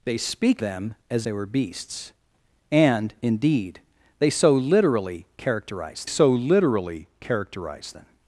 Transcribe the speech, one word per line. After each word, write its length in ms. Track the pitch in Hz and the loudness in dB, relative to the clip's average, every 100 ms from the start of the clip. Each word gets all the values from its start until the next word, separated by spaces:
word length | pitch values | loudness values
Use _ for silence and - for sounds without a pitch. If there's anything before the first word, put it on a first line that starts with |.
They 120 | - 120 | -4 -6
speak 440 | - - 233 262 | -6 -2 0 0
them 340 | 104 92 107 - _ | -4 -6 -8 -10 _
as 180 | 120 | -4
they 100 | 110 | -4
were 140 | 104 | -6
beasts, 640 | 101 131 104 - - - - _ _ _ _ _ _ | -4 -4 -4 -8 -14 -14 -16 _ _ _ _ _ _
and, 420 | 151 151 113 107 - | 4 6 4 -2 -4
indeed, 580 | 120 110 143 143 90 - _ _ _ _ | -2 2 2 2 -2 -12 _ _ _ _
they 100 | 147 | 0
so 220 | - 165 | 4 4
literally 760 | 135 131 196 185 113 95 85 - - | 4 4 2 4 0 -2 -10 -16 -8
characterize 680 | 135 110 - 95 78 - | -4 -4 -6 -10 -10 -10
so 240 | - - 147 | -8 4 4
literally 800 | 123 127 196 165 107 87 82 76 _ | 4 2 2 4 0 -2 -10 -14 _
characterize 720 | - 113 98 98 80 73 - | -6 -4 -4 -10 -10 -10 -14
them. 140 | - - _ | -18 -20 _